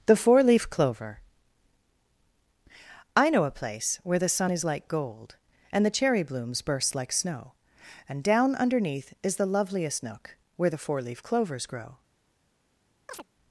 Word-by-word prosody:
The 220 - +10
Four 235 +5 +7
leaf 240 -4 +5
Clover 110 - -2 2.0
I 270 +5 +6
know 275 - +4
a 140 - -2
place 110 -4 -4
where 180 -1 0
the 180 0 0
sun 185 +1 +2
is 175 -1 -2
like 150 -3 -4
gold, 125 -9 -7 0.4
And 200 +1 +3
the - - +4
cherry 235 -3 +2
blooms 125 -4 -6
burst 140 0 -1
like 130 -1 -6
snow; 165 -8 -2 0.6
And 140 +1 -9
down 245 +6 +3
underneath 205 - -1
is 190 -1 -1
the 200 - 0
loveliest 195 -7 -2
nook, 110 -4 -14 0.2
Where 175 0 +1
the 160 - -7
four 145 -2 -4
leaf 120 -1 -11
clovers 220 - -2
grow. - - -13
170 Hz, 150 wpm, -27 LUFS, 130-210 Hz, 2.0 s, The